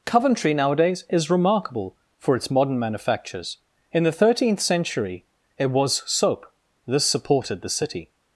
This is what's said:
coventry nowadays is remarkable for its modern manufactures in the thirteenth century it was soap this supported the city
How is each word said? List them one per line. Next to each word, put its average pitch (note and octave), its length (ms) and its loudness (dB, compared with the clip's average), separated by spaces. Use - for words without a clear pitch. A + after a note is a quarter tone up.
coventry A#3 480 2
nowadays D3 560 0
is D#3+ 200 0
remarkable F3+ 640 0
for - 180 2
its - 160 -6
modern C3+ 260 2
manufactures G#2+ 800 -6
in E3 120 0
the E3 80 2
thirteenth A3 480 2
century A#2+ 680 -2
it C3+ 140 0
was C3+ 340 0
soap - 400 -2
this C#3 200 0
supported A#2+ 560 -2
the G2+ 80 -10
city - 420 -6